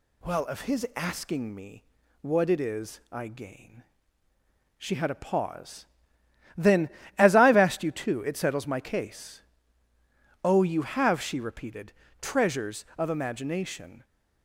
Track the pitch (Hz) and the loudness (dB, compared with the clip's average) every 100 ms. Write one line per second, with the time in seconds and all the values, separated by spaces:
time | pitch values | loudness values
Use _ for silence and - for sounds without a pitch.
0 | _ _ 165 175 135 139 - 269 233 - | _ _ -4 -4 -4 -8 -4 -4 -4 -6
1 | 170 - - 151 113 98 98 107 _ _ | -6 -6 -8 -6 -6 -10 -16 -20 _ _
2 | _ _ 143 165 170 170 127 107 110 - | _ _ -2 0 2 2 0 -4 -8 -14
3 | _ 120 117 120 98 90 92 110 _ _ | _ -10 -10 -14 -18 -18 -20 -20 _ _
4 | _ _ _ _ _ _ _ _ - 180 | _ _ _ _ _ _ _ _ -6 -4
5 | 156 135 - 170 107 50 - - - _ | -2 -6 -4 -4 -4 -8 -16 -20 -20 _
6 | _ _ _ _ _ - 180 190 151 - | _ _ _ _ _ 2 4 6 2 -6
7 | - - 196 220 262 208 185 - 165 - | -12 6 8 10 8 8 4 2 -6 -4
8 | - 131 131 147 160 139 139 131 - 202 | -4 -2 -4 -2 -2 -2 -4 -6 -4 -6
9 | 104 - - - _ _ _ _ _ _ | -6 -14 -20 -20 _ _ _ _ _ _
10 | _ _ _ _ 180 190 185 165 135 262 | _ _ _ _ 4 4 4 0 -2 0
11 | 262 170 - 143 113 - 117 104 101 _ | 2 2 -2 -6 -6 -8 -12 -12 -16 _
12 | _ _ - 269 208 131 104 107 - - | _ _ -4 0 0 0 -6 -10 -16 -6
13 | 160 156 127 117 135 175 185 - 87 92 | -4 -2 -4 -6 -4 -4 -6 -10 -16 -20
14 | _ _ _ _ | _ _ _ _